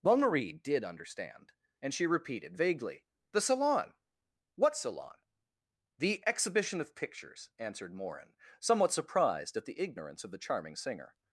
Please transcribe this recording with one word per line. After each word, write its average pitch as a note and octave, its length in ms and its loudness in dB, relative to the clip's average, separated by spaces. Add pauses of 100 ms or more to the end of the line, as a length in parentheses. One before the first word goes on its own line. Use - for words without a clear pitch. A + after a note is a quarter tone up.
Bonne A3 160 8
Marie D#3 340 2
did C#3+ 300 0
understand, E2+ 680 -10 (280)
and C3+ 120 -4
she F3 140 2
repeated, D#3+ 500 -2
vaguely:" D#3+ 500 0 (280)
The G#3 80 4
Salon! C4+ 540 2 (600)
What D4 220 4
Salon?" C#2+ 420 -6 (800)
"The G3 260 0
Exhibition G3+ 540 0
of - 160 -6
Pictures!" - 640 -10
answered G2+ 340 -8
Morin, F2+ 420 -8 (260)
somewhat G#3 320 4
surprised A2 640 0
at G#2+ 80 -4
the - 140 -10
ignorance F#2 440 -8
of G2+ 80 -12
the F#2+ 60 -10
charming D#2+ 400 -6
singer. F#2 380 -8 (180)